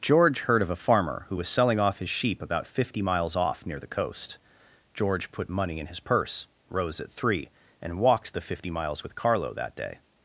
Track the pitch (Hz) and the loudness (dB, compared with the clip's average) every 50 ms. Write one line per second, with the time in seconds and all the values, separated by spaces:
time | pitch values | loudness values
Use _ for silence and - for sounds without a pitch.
0 | - - 143 165 170 165 135 - - - 120 110 98 85 87 - - - 117 104 | 4 6 6 8 8 6 4 0 0 2 4 4 4 0 -2 -2 4 4 4 4
1 | 90 73 65 - - - 101 87 87 - - - 123 123 113 107 101 101 95 - | 4 0 -4 -6 -6 -6 -4 -4 -4 0 2 4 4 4 4 4 2 2 2 0
2 | 92 85 - - - 117 92 - 90 - 85 82 - - - - 131 - - 110 | -6 -6 -4 -2 0 -2 -2 -2 -4 -2 -2 -4 -4 -2 -2 -2 -2 -2 -2 -2
3 | 98 92 90 87 85 82 85 92 90 78 - - - 90 76 69 65 - - 101 | 0 0 2 2 0 0 0 0 0 0 -2 -4 -8 -8 -8 -8 -10 -6 -4 -4
4 | 87 65 - - - - - - _ _ _ _ _ _ _ _ _ _ _ - | -2 -2 -4 -8 -10 -10 -12 -16 _ _ _ _ _ _ _ _ _ _ _ -2
5 | 107 98 95 90 - - - - 92 - 90 98 98 87 80 80 76 78 87 - | 0 0 0 -2 -4 -8 -8 -8 -6 -4 -2 -2 -2 -2 -4 -6 -8 -8 -10 -14
6 | _ - 127 107 76 - - - - _ _ _ _ _ 90 95 90 82 78 - | _ 0 2 2 2 -2 -6 -8 -8 _ _ _ _ _ -2 -2 -2 -2 -4 -6
7 | - - - - - 120 101 - - - _ _ _ _ _ _ 85 85 85 92 | -10 -12 -8 -2 0 0 0 0 -4 -10 _ _ _ _ _ _ -8 -6 -4 2
8 | 110 127 120 107 - - - 90 - - 90 - - 90 82 82 80 76 73 - | 4 4 4 4 0 -8 -10 -8 -6 -6 -8 -6 -6 -6 -4 -2 -2 -4 -4 -6
9 | - 73 - - - 117 117 101 76 60 52 55 60 60 _ - 58 50 50 - | -8 -12 -12 -2 2 2 2 2 0 -4 -6 -6 -8 -8 _ -8 -8 -8 -10 -14
10 | _ _ _ _ | _ _ _ _